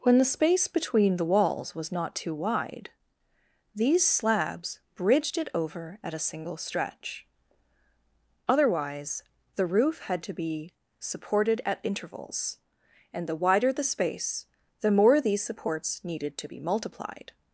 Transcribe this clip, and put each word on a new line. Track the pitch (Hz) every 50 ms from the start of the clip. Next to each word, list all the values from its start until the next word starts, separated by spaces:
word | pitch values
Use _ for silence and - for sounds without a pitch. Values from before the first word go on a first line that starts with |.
| -
When | 247 247
the | 254 262
space | 262 - - 311 330 359 359 -
between | - - - - - - 220 202 196 180
the | 175 170 165
walls | 185 214 196 160 - - - - -
was | 165 156 -
not | 180 175 165 156 _
too | - - 175 156
wide, | 147 165 214 233 180 120 - - - 190 - _ _ _ _ _ _ _ _ _ _ _ _ _ _ _ _ _
these | 208 220 269 320 359 -
slabs | - - - - 220 220 196 160 - 170 175 170 - - _ _ _ _
bridged | - 180 196 254 302 294 - -
it | 320 320 - -
over | 170 160 156 - 175 165 160 190 -
at | - 165 160
a | 156 -
single | - - 160 156 170 160
stretch; | - - - - 180 143 - - _ - - - - - _ _ _ _ _ _ _ _ _ _ _ _ _ _ _ _ _ _ _ _ _ _ _ _ -
otherwise | 254 294 302 247 180 156 143 143 143 147 147 143 - - _ _ _ _ _ _ _
the | - 185
roof | 170 180 208 262 311 320 - -
had | - 185 180 -
to | - 170
be | - 165 165 160 156 156 175 _ _ _ _ _ _
supported | - - - 160 - - - 208 214 220 226 214 -
at | - 196 - -
intervals, | - 202 - - 175 - - - - - - - - - _ _ _ _ _ _ _ _ _ _ _
and | - 175 175 160
the | 160
wider | 156 175 180 190 208 240 262 262
the | 294 277
space | - - - 190 160 - 170 - - - - - _ _ _ _ _ _ _
the | - 214
more | 202 202 208 226 277 302
these | 269 220 202 202
supports | - - 220 - - 165 160 160 - - - - -
needed | 175 170 156 143 147 -
to | - -
be | - - 123
multiplied. | 139 165 196 220 214 180 - - - - - - - - _ _ _ _